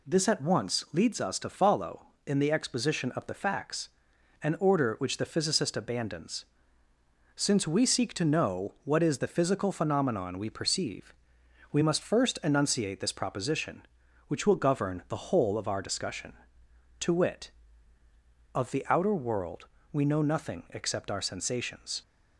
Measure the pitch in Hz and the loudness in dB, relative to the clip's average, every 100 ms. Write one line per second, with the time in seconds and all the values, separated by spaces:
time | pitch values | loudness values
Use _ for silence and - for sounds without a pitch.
0 | 139 180 208 208 143 175 95 - - 156 | 2 2 4 0 4 2 2 -4 -2 2
1 | 233 - 98 - 110 - 196 139 85 - | 2 2 -4 -4 -8 2 4 4 -2 -10
2 | - _ - 139 143 156 - 127 135 143 | -18 _ -2 2 2 0 -2 -2 -2 0
3 | 127 117 - - 202 185 - - - _ | -4 -6 -8 -6 -4 -4 -6 -12 -12 _
4 | _ _ _ _ 151 165 190 190 123 104 | _ _ _ _ -4 2 4 4 2 0
5 | 131 - 131 - 147 139 143 120 107 120 | -4 -2 -2 -2 0 0 0 -4 -4 -4
6 | 110 87 78 - - _ _ _ _ _ | -4 -8 -10 -12 -14 _ _ _ _ _
7 | _ _ _ - - 202 160 175 254 - | _ _ _ -6 2 2 2 2 2 2
8 | 240 - 165 156 123 90 98 _ 139 156 | 0 0 2 4 2 0 -6 _ 0 2
9 | 170 135 127 - 170 190 202 - 156 143 | 2 2 -2 0 0 0 0 0 0 2
10 | 135 104 90 90 107 - - - 147 - | 0 -2 -6 -6 -8 -4 -2 -2 -2 -6
11 | - - _ _ _ _ - 151 156 147 | -16 -20 _ _ _ _ -2 2 4 2
12 | - 220 262 - 160 143 143 - 98 98 | 2 4 4 2 2 2 2 0 -2 -4
13 | - - 98 101 107 151 - 98 - _ | -6 -4 -6 -4 -2 -2 -4 -10 -20 _
14 | _ _ _ 147 214 175 135 131 95 90 | _ _ _ 0 2 4 4 2 -2 -6
15 | - 110 - 185 110 107 107 98 92 - | -8 -10 0 2 2 0 -2 -4 -4 -6
16 | 101 - 92 - - - - - _ - | -6 -8 -14 -20 -20 -20 -20 -20 _ -6
17 | - 175 147 - - - - - _ _ | 0 2 2 0 -18 -20 -20 -20 _ _
18 | - _ _ _ _ 139 123 135 - 139 | -20 _ _ _ _ -4 -2 -4 2 2
19 | 196 196 120 104 87 87 - _ _ 147 | 2 0 0 -2 -2 -8 -18 _ _ 0
20 | 143 151 147 156 - 87 - 107 - 107 | 2 2 2 0 -4 -10 -10 -8 -6 -6
21 | - 101 - 95 - 123 - - - - | -4 -6 -4 -6 -4 -4 -6 -12 -10 -10
22 | - _ _ | -10 _ _